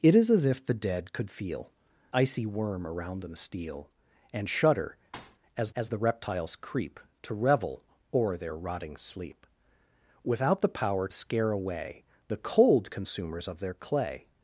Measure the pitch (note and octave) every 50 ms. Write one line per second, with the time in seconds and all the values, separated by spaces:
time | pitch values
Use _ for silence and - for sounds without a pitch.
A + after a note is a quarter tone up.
0 | - D#3 F3 A3+ A3+ A3+ A#3 F#3+ C#3+ C3+ B2+ - - - D#3+ G#2+ - G2 F2+ F2+
1 | F2 - - - G#2+ G#2 - - G2+ F#2 D2+ A#1+ - - _ _ _ _ _ _
2 | _ _ - B2+ C3+ C3 - B2+ A2+ G#2+ G2+ G#2+ A2 G#2+ G2 F2+ F2 D#2+ E2 F2
3 | F2 F2+ F#2 F#2+ F2+ E2 E2 - - - - F#2 E2+ D#2+ C#2+ C#2+ D2 _ _ _
4 | _ _ _ _ _ _ - G#2+ G2+ F#2+ - - - D#3 C#3+ G2 D#2 - - _
5 | _ _ - - - - - _ _ _ _ - A2+ G#2+ - A#2+ A#2 G#2+ A#2 G2+
6 | A2 A#2 A#2 - - - F#2+ F2+ E2 D#2+ - _ - - - C3+ F2 C#2+ _ -
7 | - _ _ _ - - A2 G#2 A2+ C3 D3 A#2 F#2 D2+ C2 - _ _ _ _
8 | _ _ - B2+ A2+ G2+ F2+ E2 F2 E2 D#2 D#2+ F2 F2 F2+ E2+ E2 D#2 D2 -
9 | - - - F#2 F2+ D2 - _ - _ _ _ _ _ _ _ _ _ _ _
10 | _ _ _ _ _ B2+ A#2+ G#2+ C3 C#3+ F#3+ - - - - - A#2 G2+ G2+ F#2+
11 | F#2+ G2 - - - _ B2 A2+ A2 A2 G#2+ G2 F#2+ F#2+ F2 D#2+ D#2 D2 - -
12 | _ _ _ _ _ _ A2 - - - - - A#3+ C4 E3 A#2 F#2 - - G#2
13 | F#2+ - - - F2+ D#2+ E2 E2+ - F#2+ F2 E2 G2 F#2 F#2 _ - - D3 C#3+
14 | A#2+ D2+ C2 C2 - _ _ _